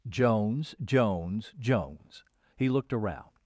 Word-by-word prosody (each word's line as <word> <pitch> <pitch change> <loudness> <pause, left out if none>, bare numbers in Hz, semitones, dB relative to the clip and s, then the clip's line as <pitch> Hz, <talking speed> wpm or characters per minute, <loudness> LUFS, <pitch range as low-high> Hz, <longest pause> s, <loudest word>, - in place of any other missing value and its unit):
"Jones 120 +4 +1
Jones 105 -6 +1
Jones." 110 - -2 0.3
He 130 - +2
looked 135 0 0
around. 105 - -4
115 Hz, 105 wpm, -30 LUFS, 100-130 Hz, 0.3 s, He